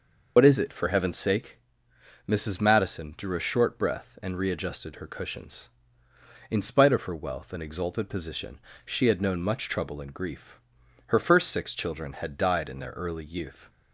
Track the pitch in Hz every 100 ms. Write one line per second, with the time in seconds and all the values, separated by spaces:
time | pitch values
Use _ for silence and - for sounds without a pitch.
0 | _ _ _ 123 139 131 87 - 87 95
1 | 90 - 101 104 - - _ _ _ _
2 | - - - 107 110 92 104 110 95 -
3 | 78 76 98 87 - 123 120 - 92 80
4 | - - 95 90 95 85 92 - 82 -
5 | 80 - 92 - 87 - - _ _ _
6 | _ _ - - - 107 - - 139 127
7 | - 82 76 67 - 90 78 80 87 101
8 | 101 98 80 73 - - - - - -
9 | 123 92 98 90 90 127 - - 76 73
10 | 69 69 92 73 - - _ _ _ -
11 | - 113 - 175 - - - - 90 78
12 | 73 - 80 71 92 87 - 67 65 -
13 | 87 82 76 87 78 - - _ _